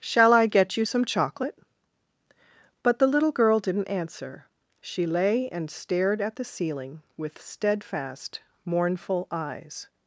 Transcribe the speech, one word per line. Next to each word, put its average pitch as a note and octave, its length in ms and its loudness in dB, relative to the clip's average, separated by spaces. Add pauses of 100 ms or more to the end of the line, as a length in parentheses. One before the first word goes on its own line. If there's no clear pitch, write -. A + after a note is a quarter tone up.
"Shall A#3 300 6
I A3+ 140 6
get F#3+ 280 2
you A3 80 0
some A#3+ 240 -2
chocolate?" F3 540 -4 (1200)
But A#3+ 180 2
the C4+ 80 6
little D4 260 2
girl A3 280 4
didn't F#3+ 280 -2
answer, D3+ 580 -6 (340)
she - 260 -4
lay G3 440 0
and E3 200 -6
stared F#3+ 520 -2
at A3 140 -4
the B3+ 80 -6
ceiling D3+ 580 -6 (160)
with D3+ 240 -8
steadfast, E3+ 1000 -4 (240)
mournful F3 680 -2
eyes. D3+ 560 -8 (180)